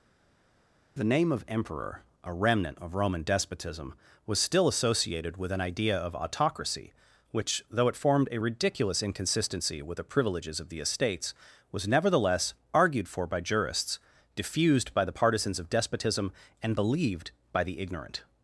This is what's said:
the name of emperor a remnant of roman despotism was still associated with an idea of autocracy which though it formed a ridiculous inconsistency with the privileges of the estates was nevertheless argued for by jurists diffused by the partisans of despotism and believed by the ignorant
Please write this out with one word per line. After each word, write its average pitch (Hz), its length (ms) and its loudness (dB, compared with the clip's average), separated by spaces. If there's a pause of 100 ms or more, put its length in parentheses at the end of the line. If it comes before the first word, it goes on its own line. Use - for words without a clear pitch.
(960)
the 120 200 4
name 170 140 4
of 113 160 -2
emperor 78 540 -4 (220)
a 90 100 -6
remnant 92 480 2
of 85 140 -8
roman 95 260 2
despotism 82 720 -2 (320)
was 104 140 -2
still 175 280 2
associated 87 720 0
with 92 140 -4
an 95 100 -2
idea 98 340 0
of 87 200 -4
autocracy - 760 -4 (380)
which - 400 -2
though 120 180 2
it 113 80 2
formed 139 360 4
a 117 80 -2
ridiculous 113 680 0
inconsistency 92 760 -2
with 82 180 -8
the 87 80 -8
privileges 85 560 0
of 76 80 -12
the 80 120 -8
estates 95 520 -2 (380)
was 95 180 -4
nevertheless 127 640 2 (220)
argued 147 340 4
for 90 180 -4
by 87 140 -2
jurists 90 600 -2 (340)
diffused 151 580 2
by 98 140 4
the 90 100 -6
partisans 110 460 2
of 85 100 -10
despotism 110 600 0 (280)
and 113 140 0
believed 107 560 0 (220)
by 90 100 2
the 85 160 -4
ignorant 90 460 -8 (200)